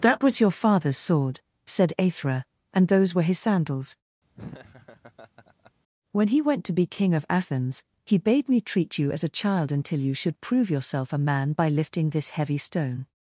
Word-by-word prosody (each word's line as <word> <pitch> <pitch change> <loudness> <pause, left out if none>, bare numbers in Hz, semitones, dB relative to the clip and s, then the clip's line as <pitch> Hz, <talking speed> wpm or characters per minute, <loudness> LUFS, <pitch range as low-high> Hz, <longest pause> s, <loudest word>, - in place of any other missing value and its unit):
"That 235 +4 +5
was 265 -3 +5
your 215 -4 +5
father's 175 - +2
sword," 140 -5 0 0.3
said 185 -5 +2
Aethra, 150 -8 -1 0.3
"and 185 -1 +5
those 190 -1 +4
were 180 - +2
his 180 +2 +1
sandals. 160 - -2 2.1
When 210 0 +2
he 285 +6 +3
went 295 -2 0
to 185 - -2
be 180 0 +2
king 195 -1 0
of 155 -2 -1
Athens, 135 -8 -2 0.2
he 210 - +2
bade 235 - +2
me 245 -3 +4
treat 185 -4 -2
you 145 -2 0
as 145 +4 -5
a 165 - -3
child 185 -8 0
until 145 +2 -2
you 135 0 -1
should 160 +3 -4
prove 245 -6 0
yourself 135 -1 -3
a 145 - -1
man 145 0 0
by 160 +1 +1
lifting 155 +2 -1
this 150 -3 -3
heavy 150 -2 -2
stone. 135 -4 -4
165 Hz, 180 wpm, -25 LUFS, 145-195 Hz, 2.1 s, That